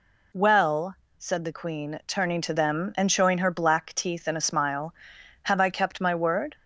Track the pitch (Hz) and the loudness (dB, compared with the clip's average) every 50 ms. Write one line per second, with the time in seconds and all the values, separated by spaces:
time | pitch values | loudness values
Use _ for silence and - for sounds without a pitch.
0 | _ _ _ _ _ _ _ 185 196 214 214 202 180 156 151 151 165 190 190 _ | _ _ _ _ _ _ _ 2 4 6 6 6 6 4 2 0 -2 -6 -10 _
1 | _ _ _ _ - - 185 170 165 165 151 - - 170 160 151 147 147 156 - | _ _ _ _ -6 -4 -4 -2 -2 -6 -8 -6 -8 -6 -6 -6 -6 -8 -10 -10
2 | _ - - 196 185 175 175 170 156 - 165 160 156 151 151 156 180 202 - - | _ -6 -2 -2 0 0 0 -2 -2 -2 0 2 2 2 2 0 -4 -4 -2 0
3 | 196 190 - - 185 185 185 180 185 185 170 180 170 160 156 160 _ - - - | 0 0 2 4 4 4 4 2 0 0 0 2 2 2 2 2 _ -6 -10 -6
4 | - 185 170 165 - 160 156 160 - - - 151 143 143 139 139 151 165 _ - | -6 -6 -6 -4 -4 -4 -4 -2 -4 -2 0 0 0 0 -2 -4 -6 -8 _ -16
5 | - - - - - - - _ _ - 196 180 190 190 185 - 196 190 - - | -20 -20 -20 -20 -20 -20 -20 _ _ 0 2 2 2 0 2 -2 -4 -4 -2 -2
6 | 185 180 175 170 165 165 165 202 269 311 - _ _ | -2 0 0 0 0 0 0 -2 -4 -6 -12 _ _